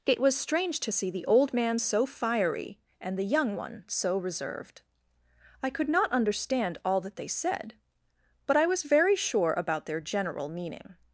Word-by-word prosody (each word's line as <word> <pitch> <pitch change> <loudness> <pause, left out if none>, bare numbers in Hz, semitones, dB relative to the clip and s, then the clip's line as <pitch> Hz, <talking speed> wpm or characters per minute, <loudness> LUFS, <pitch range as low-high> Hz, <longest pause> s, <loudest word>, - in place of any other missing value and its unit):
It 260 -3 +3
was 270 0 +4
strange 320 +2 0
to 220 - -2
see 195 -3 +2
the 180 -2 -7
old 260 +5 +5
man 230 -1 +1
so 230 0 +3
fiery 225 -5 -2 0.2
and 185 +1 -5
the 195 +2 -3
young 295 -9 +2
one 230 -2 -10
so 185 0 +1
reserved. 185 -3 -6 0.8
I 265 - 0
could 305 +3 -3
not 360 +6 +3
understand 225 -4 0
all 190 0 +1
that 195 +1 -12
they - - -9
said, 320 -10 -2 0.7
but 280 +1 +3
I 310 +2 +5
was 365 -1 +1
very 310 +7 +5
sure 370 - +1
about 160 -3 -2
their 160 +1 -4
general 160 -4 -4
meaning. 175 +2 -10
225 Hz, 180 wpm, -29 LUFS, 185-280 Hz, 0.8 s, old